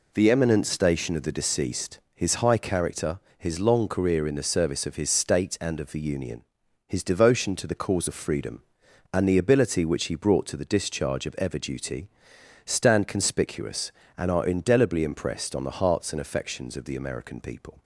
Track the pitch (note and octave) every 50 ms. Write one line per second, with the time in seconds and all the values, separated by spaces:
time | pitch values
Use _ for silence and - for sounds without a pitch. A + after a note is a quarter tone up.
0 | _ _ _ G#2 G#2+ G#2+ A#2+ C3+ C3 A#2 A2 G#2 - - - - F#2+ F2 E2+ E2
1 | - - E2+ D#2 C2+ D#2 C#2 C#2+ - - - - C#2+ B1+ A#1+ - - - - -
2 | _ _ _ _ F2 F2 - - A#2+ A#2+ A#2+ G#2+ - - G2+ F2+ E2+ - - -
3 | - D#2 E2+ G2 _ _ _ _ - F2 D#2+ E2+ G2 A#2 A#2+ A#2+ A2 F#2 - F#2
4 | F2+ F2+ E2+ D#2+ D2+ D2+ D2 C#2+ D2 - - F2 E2+ D2 C#2 - - D2 - -
5 | D2+ - - - - - G2+ - F#2+ - - - E2+ E2+ E2 D2+ D2 - - D#2
6 | D2+ D2+ C#2+ C#2 C2 A#1+ A1+ A#1 _ _ _ _ _ _ _ _ _ _ - F#2
7 | - - F#2 F2 A2+ A#2 B2+ - - G#2 F#2+ - - D#2 E2+ _ - - F#2+ F2
8 | D#2 D#2 - - - - D#2 C#2+ C2 A#1 A1+ A#1 _ _ _ _ _ _ _ _
9 | _ _ - F#2 G2 F#2+ F#2+ F#2 F2 F2+ C3+ C#3 B2 - - F2+ E2+ D#2+ E2 -
10 | - - E2 D2+ - G#2 F#2+ C#2+ - - - C#2 C#2+ _ - G2+ - - - -
11 | D#2 C2+ C2+ C2+ - - - - F#2+ F2+ - D2 - - C2 B1 - - - C2
12 | F2+ - _ _ _ - - - - - - - _ - - - - B2 A2 G#2
13 | G2 - - G2+ - - - - E2 - - - - G#1 - - - - _ _
14 | _ _ _ - F2 F2+ F2+ F2 - F2+ F2+ F2+ E2+ - A#2+ B2+ A#2+ F2+ F2 D#2+
15 | D#2+ D2 D2 - - C2 - - - - - C2+ C2+ C2+ - - F#2+ F2+ E2 -
16 | - - - D2+ C#2 - - - - - - - C2 A#1+ - C#2 A#1+ C#2+ C2+ C2
17 | C2+ C2+ B1+ A#1 A#1 - - A#1 - - A#1 - - - - - -